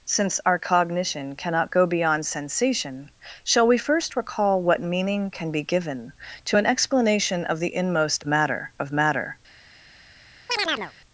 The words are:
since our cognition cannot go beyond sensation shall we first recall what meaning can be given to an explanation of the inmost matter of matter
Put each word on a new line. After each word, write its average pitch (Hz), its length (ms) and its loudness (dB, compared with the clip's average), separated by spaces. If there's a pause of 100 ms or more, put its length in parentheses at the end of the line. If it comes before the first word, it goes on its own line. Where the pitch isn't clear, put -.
since - 440 -2
our 180 100 4
cognition 170 760 0
cannot 165 340 -2
go 180 160 6
beyond 160 400 0
sensation 147 840 -4 (320)
shall 233 240 4
we 240 100 6
first 302 380 0
recall 202 440 0
what 175 220 2
meaning 190 480 -2
can 165 220 -6
be 151 100 -2
given 147 520 -4 (320)
to - 120 2
an 208 80 4
explanation 214 800 2
of 160 160 -2
the 175 160 -2
inmost 170 480 0
matter 147 520 0
of 139 140 -6
matter 147 480 0 (1800)